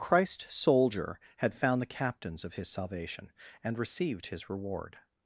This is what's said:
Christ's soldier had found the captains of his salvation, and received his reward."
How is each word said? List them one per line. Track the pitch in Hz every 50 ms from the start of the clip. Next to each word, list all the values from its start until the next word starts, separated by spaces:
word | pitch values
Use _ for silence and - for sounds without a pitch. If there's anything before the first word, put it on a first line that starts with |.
Christ's | - - 175 175 190 - - - - - -
soldier | - - 165 139 127 131 127 104 95 78 85 85 - - - _
had | - - 110 -
found | - - 131 127 123
the | 123
captains | _ - - 139 123 117 _ - 90 80 80 -
of | 87 -
his | - 90
salvation, | - - - 92 90 95 87 85 82 - - 98 - _ _ - - - - -
and | 113 117 113
received | 117 - - - 180 165 117 87 -
his | - 92 82 - -
reward." | 98 98 98 98 95 82 82 82 82 - _ _ _ _ _